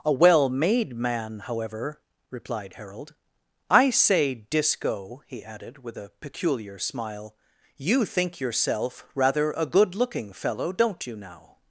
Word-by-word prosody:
"A 150 - +1
well 155 -1 +6
made 160 - 0
man, 115 -2 -4
however," 115 +5 -6 0.3
replied 115 -6 -8
Harold. 110 +9 -13 0.6
"I 260 +2 +7
say, 165 - +5
Disco," 120 -2 -2
he 125 -6 -11
added, 115 +5 -14
with 115 -2 -10
a 100 0 -11
peculiar 130 - -4
smile, 110 0 -6 0.4
"you 215 - +1
think 180 -2 -2
yourself 125 -1 -1
rather 140 +3 +2
a 160 - -2
good 185 +4 +3
looking 205 - -3
fellow, 170 - -4
don't 210 0 0
you, 120 -2 -9
now?" 95 -5 -17
130 Hz, 140 wpm, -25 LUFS, 110-160 Hz, 0.6 s, I